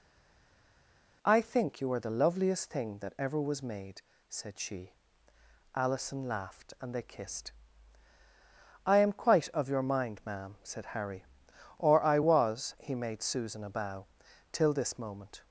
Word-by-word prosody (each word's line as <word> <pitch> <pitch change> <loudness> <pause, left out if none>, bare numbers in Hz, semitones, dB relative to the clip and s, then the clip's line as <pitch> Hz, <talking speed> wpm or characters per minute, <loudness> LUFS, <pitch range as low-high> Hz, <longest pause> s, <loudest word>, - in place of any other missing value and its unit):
"I 220 +2 +7
think 225 - -1
you 130 -1 0
are 120 - 0
the 115 0 -1
loveliest 190 +2 +2
thing 115 -9 -4
that 100 -2 -9
ever 140 +3 -1
was 145 -1 -2
made," 100 -6 -9 0.3
said - - -8
she. 90 +1 -7 0.8
Alison 135 +1 -1
laughed, 105 -7 -7
and 125 -1 -8
they 120 - -2
kissed. - - -9 1.4
"I 200 +1 +8
am 205 0 +7
quite 205 -6 +5
of 150 -5 -2
your 135 -1 +1
mind, 130 -5 -1
ma'am," 100 -1 -9
said - - -9
Harry. 100 -3 -6 0.5
"Or 155 +1 +7
I 150 -1 +6
was," 140 -7 +4
he 140 - -7
made 115 -4 -5
Susan 110 -4 -2
a 105 - -8
bow, 100 -2 -6 0.5
"till 155 -2 +4
this 140 - -2
moment." 100 -3 -10
130 Hz, 145 wpm, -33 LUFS, 105-150 Hz, 1.4 s, I